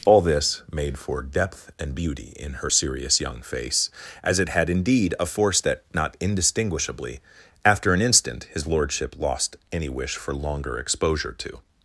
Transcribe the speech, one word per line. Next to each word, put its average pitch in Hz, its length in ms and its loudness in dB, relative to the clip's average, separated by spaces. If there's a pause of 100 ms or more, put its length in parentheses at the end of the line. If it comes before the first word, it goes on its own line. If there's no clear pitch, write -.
All 104 180 10
this 78 500 0
made 73 260 -4
for - 240 -6
depth 73 560 -4
and 71 180 -6
beauty 76 460 -6
in 69 140 -8
her 69 180 -6
serious 67 500 0
young 62 220 -6
face, - 480 -4 (340)
as 90 160 2
it 92 100 2
had 85 200 2
indeed 92 500 2
a 87 60 0
force 101 340 2
that, - 240 0 (100)
not 80 260 -2
indistinguishably, 85 1000 -2 (440)
after 101 300 4
an 90 80 4
instant, 107 520 2
his 78 140 -4
lordship 76 500 0
lost 69 380 -2 (160)
any 82 160 -2
wish 65 300 -6
for - 160 -6
longer 71 440 -4
exposure - 540 -2
to. - 280 -12 (240)